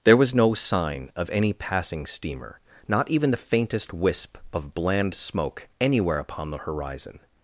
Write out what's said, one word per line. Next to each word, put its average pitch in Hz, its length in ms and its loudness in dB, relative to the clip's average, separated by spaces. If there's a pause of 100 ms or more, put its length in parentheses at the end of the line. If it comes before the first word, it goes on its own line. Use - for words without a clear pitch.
There 110 140 10
was 127 160 4
no 113 220 4
sign 76 600 -2
of 87 140 -4
any 104 240 0
passing 85 540 -4
steamer, 65 520 -8 (280)
not 107 220 0
even 147 220 2
the 117 60 2
faintest 113 540 -2
wisp 87 460 0 (160)
of 73 200 -6
bland 92 400 0
smoke - 540 -4 (100)
anywhere 104 420 2
upon 78 300 -8
the 73 80 -8
horizon. 71 640 -8 (240)